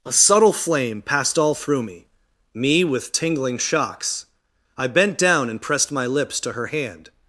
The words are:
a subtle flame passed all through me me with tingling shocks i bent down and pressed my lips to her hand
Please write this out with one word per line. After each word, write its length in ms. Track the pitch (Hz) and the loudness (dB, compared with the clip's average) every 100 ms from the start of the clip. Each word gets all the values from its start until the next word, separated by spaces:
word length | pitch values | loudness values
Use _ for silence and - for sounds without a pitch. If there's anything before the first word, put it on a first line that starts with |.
a 80 | 131 | 0
subtle 420 | - - 208 220 | 2 6 6 6
flame 500 | - 165 151 123 107 | 4 0 0 0 -4
passed 340 | - 143 131 - | -2 -2 0 2
all 160 | 151 | 2
through 300 | 143 - 139 | 0 0 -2
me 240 | 110 87 _ _ _ _ _ | -2 -10 _ _ _ _ _
me 280 | 110 135 160 | -4 2 2
with 280 | 180 123 - | 2 -2 -4
tingling 480 | - 165 156 131 123 | -4 -2 -2 -2 -4
shocks 680 | - 160 117 92 - - - _ _ _ _ | -2 -2 -2 -6 -8 -8 -12 _ _ _ _
i 120 | - 127 | -6 0
bent 280 | 139 202 | 2 2
down 320 | 160 180 165 120 | 2 2 2 0
and 140 | 110 | -6
pressed 300 | - 147 - | -4 -2 -2
my 160 | 143 123 | -2 -2
lips 320 | 139 131 - | -2 -2 -6
to 140 | 123 | -8
her 160 | 113 113 | -8 -6
hand 420 | 151 123 80 78 _ | -6 -6 -10 -20 _